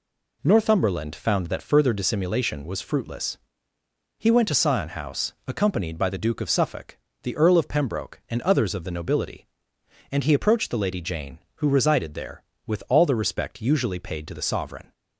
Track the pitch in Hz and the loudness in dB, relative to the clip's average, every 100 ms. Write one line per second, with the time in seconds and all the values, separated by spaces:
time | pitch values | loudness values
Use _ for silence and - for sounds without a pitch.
0 | _ _ _ _ 139 220 208 208 110 87 | _ _ _ _ 4 4 4 2 2 0
1 | 76 - - 101 82 85 - 147 143 101 | -4 -4 0 0 0 -4 2 4 4 0
2 | 92 101 92 113 123 71 73 95 - 147 | -2 -2 0 -2 -2 -4 -6 -8 -2 -4
3 | 92 71 - - _ _ _ _ _ _ | -4 -8 -8 -10 _ _ _ _ _ _
4 | _ _ 226 233 226 147 160 120 76 80 | _ _ 4 4 2 2 2 0 -2 -6
5 | 73 - - _ - - 208 131 82 82 | -6 -6 -8 _ -10 0 0 2 -2 0
6 | 95 92 110 110 101 - 160 - - _ | -2 0 -2 -2 -2 0 0 -2 -14 _
7 | _ _ 123 - 165 175 - 151 131 80 | _ _ -8 2 4 4 2 -2 0 -4
8 | 71 - _ 117 175 170 101 95 87 87 | -8 -16 _ -2 2 2 2 -2 -4 -4
9 | 85 143 80 - _ _ _ _ _ _ | -2 -2 -2 -8 _ _ _ _ _ _
10 | _ 143 123 147 - 226 - 113 95 92 | _ -2 2 2 4 2 0 -2 -2 -2
11 | 85 82 69 73 _ _ 147 139 143 147 | -6 -6 -6 -14 _ _ 2 2 2 0
12 | 80 78 62 - _ _ - 107 - 135 | -2 -8 -10 -12 _ _ -6 -6 2 2
13 | 165 117 104 - 69 - 113 147 113 90 | 4 2 0 -2 -6 -4 0 0 0 -4
14 | - 78 78 78 - 101 73 69 - _ | -6 -8 -6 -6 -4 -4 -4 -10 -16 _
15 | _ | _